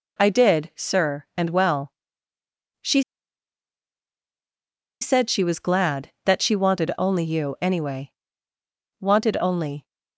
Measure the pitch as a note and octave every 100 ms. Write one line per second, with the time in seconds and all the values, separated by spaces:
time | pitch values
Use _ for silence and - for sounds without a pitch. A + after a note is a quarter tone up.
0 | _ - G3+ G3 A#3+ D#3+ D3+ - - F#3+
1 | D#3 C#3+ _ - E3+ F3 F#3+ C#3+ C#3 _
2 | _ _ _ _ _ _ _ _ - C#4
3 | C4 _ _ _ _ _ _ _ _ _
4 | _ _ _ _ _ _ _ _ _ _
5 | - B3+ A#3+ - F3 E3+ - F#3 F3 C#3
6 | - _ - F#3 - G#3 F#3+ F#3 D#3+ -
7 | F#3 F#3 E3 D#3+ C#3+ - F#3 F3+ C#3+ C3+
8 | C#3 _ _ _ _ _ _ _ _ _
9 | F#3+ G#3 F#3+ - F#3 F3+ D3+ C#3+ _ _
10 | _